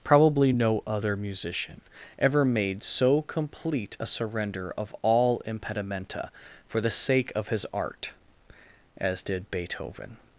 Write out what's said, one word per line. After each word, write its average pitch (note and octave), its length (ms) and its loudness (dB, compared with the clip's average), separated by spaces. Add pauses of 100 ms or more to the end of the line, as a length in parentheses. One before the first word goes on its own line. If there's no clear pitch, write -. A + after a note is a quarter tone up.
Probably D3 480 6
no A#2 380 2
other G#2+ 300 0
musician G2 640 -6 (360)
ever C#3 280 4
made G#2 380 0
so C#3 400 2
complete D3+ 760 -4
a A2+ 80 -4
surrender G#2 720 -4
of G#2 240 -6
all A#2+ 460 4
impedimenta G2+ 840 -6 (380)
for A2+ 140 0
the A2+ 100 0
sake C3 440 2
of G#2+ 140 -2
his G#2+ 240 -2
art - 380 -6 (840)
as F#2 240 -2
did F#2+ 300 -4
Beethoven. F2+ 680 -8 (220)